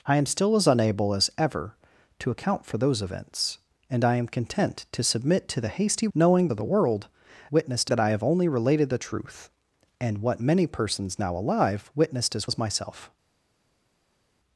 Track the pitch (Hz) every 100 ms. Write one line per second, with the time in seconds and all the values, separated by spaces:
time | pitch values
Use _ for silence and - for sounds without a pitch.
0 | - 143 139 - 196 220 165 120 110 101
1 | 104 98 - - 160 85 98 _ _ _
2 | _ _ - 117 - 202 - 107 135 117
3 | 95 92 - - - - _ _ _ 123
4 | 120 123 120 - 113 - 170 - - -
5 | 117 113 135 185 - - 110 - 202 -
6 | 220 156 170 180 175 110 107 202 143 104
7 | - _ _ - - 156 160 123 - 117
8 | 107 107 117 180 175 127 120 151 139 127
9 | - - - - - _ _ _ _ _
10 | 120 101 117 107 123 180 170 - 107 -
11 | 95 - 95 87 113 226 123 104 - 143
12 | 156 127 - 110 - - 113 - 101 -
13 | - _ _ _ _ _ _ _ _ _
14 | _ _ _ _ _